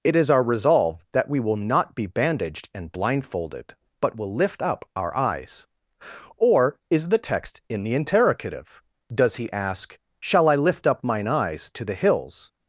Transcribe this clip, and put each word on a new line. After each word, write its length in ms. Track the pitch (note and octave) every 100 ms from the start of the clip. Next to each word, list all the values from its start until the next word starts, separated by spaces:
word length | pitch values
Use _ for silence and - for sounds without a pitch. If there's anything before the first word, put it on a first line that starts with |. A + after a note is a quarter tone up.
It 120 | -
is 140 | E3 C#3+
our 120 | C3+
resolve 640 | A#2 A#2 C3+ D#3+ E2 E2 _
that 180 | C3 -
we 100 | C#3+
will 180 | A2 G#2+
not 360 | G#2 C#3+ -
be 140 | - G2
bandaged 640 | G#2+ D3 D3 E2+ D#2 -
and 180 | G2 E2
blindfolded, 840 | F2+ G#2+ C#3 C3+ F2+ D#2+ C2 - _ _ _
but 180 | - A2+
will 160 | G2+
lift 280 | A2 F#3+ -
up 280 | F3 - -
our 200 | F#2+ F2
eyes. 520 | - B2+ D2+ B1 - - _ _ _ - - - -
Or 420 | A#3+ E3+ B2+ - _
is 200 | D#3+ E3
the 100 | A3
text 420 | - G2 - - _
in 140 | A2
the 100 | G#2
interrogative? 880 | B2+ D#3 G3+ A#3 - G2 C#2 C#2+ - _ _ _
Does 220 | A2 B2
he 180 | - A#2
ask, 460 | G2+ G2 F#2+ - - _ _
Shall 260 | - F3+ D#3+
I 80 | C#3+
lift 320 | D#3 - D3+
up 160 | C3
mine 240 | B2 A2 G#2
eyes 420 | C#3+ F#2+ D2+ -
to 120 | -
the 100 | G#2+
hills 580 | F#2+ G3 G#2+ C2 - - _